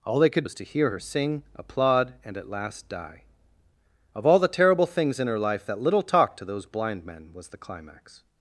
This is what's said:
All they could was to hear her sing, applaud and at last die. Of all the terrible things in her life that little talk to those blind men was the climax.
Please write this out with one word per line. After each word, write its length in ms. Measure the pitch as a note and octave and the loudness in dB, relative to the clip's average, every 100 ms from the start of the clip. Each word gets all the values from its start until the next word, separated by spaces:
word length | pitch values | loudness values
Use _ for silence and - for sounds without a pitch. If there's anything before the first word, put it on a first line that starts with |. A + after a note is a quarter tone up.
All 160 | - B2+ | -2 4
they 100 | D#3 | 4
could 160 | E3 | 2
was 120 | C#3+ - | -4 -12
to 80 | |
hear 260 | G2 D3 C#3+ | -8 -2 -2
her 120 | G2 | -2
sing, 420 | - D3 C#3+ D3+ - - | -6 -4 -4 -4 -10 -20
applaud 580 | - - C3 B2+ B2 B2+ | -10 0 2 2 0 -8
and 120 | A2 G2 | -14 -12
at 120 | F#2+ | -8
last 400 | G2+ G#2+ - - | -8 -8 -12 -14
die. 360 | F2+ D#2+ - _ _ _ _ _ _ _ _ _ | -12 -12 -18 _ _ _ _ _ _ _ _ _
Of 120 | A2 B2 | 0 6
all 120 | F#3 | 6
the 100 | F3+ | 4
terrible 380 | - F#3 F3+ F3 | 4 4 6 2
things 320 | - D3+ C3 | 2 0 0
in 80 | B2 | -2
her 120 | A2 | 0
life 280 | G#2 G#2 - | -2 -2 -6
that 140 | G2+ | -2
little 220 | C3+ G3+ | 2 0
talk 340 | - F3+ C#3 - | 2 2 2 0
to 80 | |
those 220 | F#2+ G2+ - | -10 -8 -8
blind 380 | A2 A2 G2 | -6 -4 -6
men 260 | E2+ E2 D#2+ | -10 -16 -18
was 160 | E2+ F2 | -18 -18
the 80 | - | -18
climax. 640 | - F2+ D#2 - - - _ _ | -14 -14 -16 -20 -20 -20 _ _